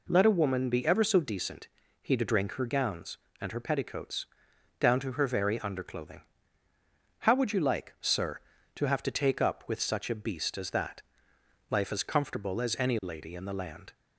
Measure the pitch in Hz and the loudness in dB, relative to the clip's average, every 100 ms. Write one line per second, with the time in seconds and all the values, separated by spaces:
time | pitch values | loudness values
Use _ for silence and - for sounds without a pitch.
0 | - 165 214 185 143 131 127 123 143 202 | 4 6 6 4 2 2 2 2 2 2
1 | 214 180 143 98 - - - _ _ _ | 4 2 2 -4 -4 -10 -16 _ _ _
2 | - 123 113 104 101 - 123 139 123 85 | 0 2 4 2 0 -2 -2 0 0 -2
3 | - - _ _ 95 113 - 147 - 87 | -10 -16 _ _ -6 -6 -2 -2 -2 -6
4 | 85 - - _ _ _ _ _ 127 123 | -6 -8 -8 _ _ _ _ _ 4 4
5 | 135 127 135 117 101 107 101 92 87 90 | 0 0 0 2 2 0 -2 -4 -6 -8
6 | 78 80 _ _ _ _ _ _ _ _ | -10 -16 _ _ _ _ _ _ _ _
7 | _ _ - 262 247 202 139 87 - _ | _ _ 4 4 2 2 2 0 -4 _
8 | - - 85 73 _ _ _ - 139 139 | -2 0 -2 -4 _ _ _ -4 0 0
9 | - - 139 131 113 - - 113 - 107 | 0 0 0 2 0 0 -6 -4 -2 -2
10 | - 110 110 85 - - 92 110 78 - | -2 -4 -4 -4 -6 -6 -4 -2 -4 -10
11 | _ _ _ _ _ _ _ 110 101 101 | _ _ _ _ _ _ _ -2 0 -4
12 | - 147 143 - 98 98 120 - 131 117 | 0 -2 -2 -4 -4 -2 -2 0 0 0
13 | 90 80 82 87 95 98 90 76 92 _ | -2 -8 -8 -8 -4 -4 -6 -10 -16 _
14 | _ | _